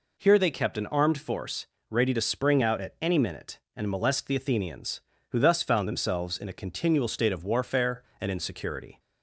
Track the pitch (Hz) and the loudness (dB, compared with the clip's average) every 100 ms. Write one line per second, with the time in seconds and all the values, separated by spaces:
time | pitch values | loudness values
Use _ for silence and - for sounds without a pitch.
0 | _ _ 196 208 180 - 117 113 104 147 | _ _ 6 6 4 0 -2 -2 -2 2
1 | 151 147 - 98 62 - - _ _ 113 | 2 2 -2 -4 -4 -10 -12 _ _ 0
2 | 127 117 - - 143 143 113 104 95 _ | 2 2 -2 0 2 4 4 0 -4 _
3 | 165 175 110 76 - - _ - 104 98 | 0 2 2 -2 -12 -20 _ -8 -4 0
4 | 117 135 - 135 - 117 90 65 - - | 0 -2 -4 -4 0 -2 -2 -8 -10 -12
5 | _ _ _ 120 143 165 - 113 98 123 | _ _ _ 2 2 2 0 0 0 -4
6 | - 90 90 - 104 - 95 - 170 156 | -2 -2 -4 -8 -8 -8 -10 -2 0 2
7 | 117 - 113 90 90 120 123 131 123 123 | 0 0 0 0 0 -2 0 -2 -2 -4
8 | _ _ 98 90 - 87 92 71 50 - | _ _ -4 -4 -6 -6 -6 -6 -10 -20
9 | _ _ | _ _